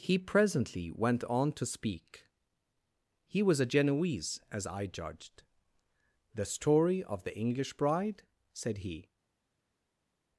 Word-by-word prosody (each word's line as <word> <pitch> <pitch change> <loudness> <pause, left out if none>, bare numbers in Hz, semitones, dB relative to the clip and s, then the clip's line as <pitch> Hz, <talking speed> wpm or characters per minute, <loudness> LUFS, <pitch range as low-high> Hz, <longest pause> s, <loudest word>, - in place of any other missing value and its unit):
He 185 0 +3
presently 180 - +2
went 115 +8 +1
on 130 +5 +1
to 140 -3 -5
speak. 105 -7 -6 1.0
He 200 +3 +1
was 180 -7 +5
a 130 - +3
Genoese, 145 +4 +2
as 105 -3 -4
I 100 +1 -5
judged. 90 - -12 0.9
'The 100 - -4
story 160 - +3
of 100 - -8
the - - -8
English 120 +5 -2
bride?' 175 +9 0 0.3
said 110 -4 -5
he. 90 -5 -10
135 Hz, 120 wpm, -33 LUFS, 105-170 Hz, 1.0 s, was